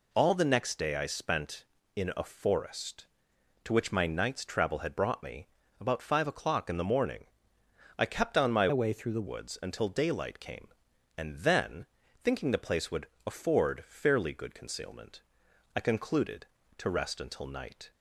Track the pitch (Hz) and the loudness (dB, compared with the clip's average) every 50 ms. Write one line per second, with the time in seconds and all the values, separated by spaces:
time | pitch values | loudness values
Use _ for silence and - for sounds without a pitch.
0 | _ _ _ 110 139 175 196 180 170 143 131 120 - - - - 82 78 73 71 | _ _ _ 4 4 4 4 4 4 4 4 2 2 -2 -4 -2 -2 0 0 -2
1 | 73 73 - - - - 85 78 76 - - - - _ _ _ _ _ _ 101 | -2 -4 -6 -6 0 0 0 0 0 -4 -10 -16 -16 _ _ _ _ _ _ -2
2 | 95 90 - - 87 - - - - - 98 80 - - - - - - - - | -2 -2 -2 -4 -6 -6 -10 -2 2 2 2 2 0 -4 -10 -10 -10 -10 -12 -14
3 | - _ _ _ _ _ _ _ _ _ _ _ _ - 113 113 - - - 95 | -20 _ _ _ _ _ _ _ _ _ _ _ _ 2 2 2 2 4 2 2
4 | 87 82 80 82 101 127 135 - - - - 107 85 - 78 76 73 76 71 - | 2 2 2 0 0 -2 -2 -6 -10 -4 2 2 2 2 2 -4 -4 -4 0 0
5 | 98 117 - - - 67 60 69 - _ _ _ _ _ _ _ 101 127 127 - | 0 0 0 -4 -6 -10 -10 -12 -14 _ _ _ _ _ _ _ 0 0 0 0
6 | - - 151 151 156 147 - - - - 156 113 - - 87 85 85 95 117 135 | 0 0 0 2 2 0 -4 -4 -2 -2 -2 -2 -2 -2 -2 -2 2 2 2 2
7 | 127 73 58 - - _ _ _ _ _ _ _ _ _ _ _ - - - - | 2 0 -4 -10 -14 _ _ _ _ _ _ _ _ _ _ _ -20 -16 -2 -2
8 | 110 - - - 233 - - 165 139 120 117 107 98 87 143 131 113 110 107 - | -2 0 2 -2 -2 2 4 4 4 6 6 6 6 6 6 4 2 2 0 -2
9 | - 120 107 113 104 127 120 55 60 - - - - 95 - - 113 101 92 - | -4 -2 -2 -2 -4 -4 -8 -8 -8 -10 -10 -6 -6 -6 -2 -2 -2 0 2 0
10 | 151 170 143 92 69 60 - - - - 62 - - _ _ _ _ _ _ _ | 0 2 0 -2 -4 -6 -8 -12 -12 -12 -12 -12 -14 _ _ _ _ _ _ _
11 | _ _ _ - 80 78 71 71 90 151 180 143 71 55 60 85 - _ _ _ | _ _ _ -8 -8 -6 -8 0 2 4 4 4 2 -2 -10 -14 -16 _ _ _
12 | _ _ _ _ _ 247 254 - - 139 110 - - - 95 82 - - 87 78 | _ _ _ _ _ 0 0 2 2 0 0 0 0 0 0 0 0 -2 -4 -6
13 | - _ _ _ _ 110 - - - 165 156 117 80 71 67 - - - - - | -6 _ _ _ _ -10 -10 -4 0 2 4 4 4 2 0 -4 -10 -18 -20 0
14 | - 151 139 123 90 80 - - - 65 - - 120 - - - - - - 58 | 2 4 4 4 2 -2 -4 -6 -10 -10 -10 -14 -10 -10 -8 -8 -8 -12 -12 -16
15 | 57 - - - _ _ _ _ _ _ _ _ _ _ _ - - 120 113 107 | -16 -18 -18 -20 _ _ _ _ _ _ _ _ _ _ _ -2 0 2 0 0
16 | - - 160 151 110 - - - - _ _ _ _ _ _ - - 104 87 78 | -2 -2 0 0 0 0 -4 -12 -16 _ _ _ _ _ _ -4 -4 0 0 0
17 | 69 - - - 69 67 - - - 67 67 67 64 - - _ - - _ _ | -2 -2 -6 -8 -8 -10 -8 -10 -8 -8 -8 -10 -10 -12 -14 _ -20 -20 _ _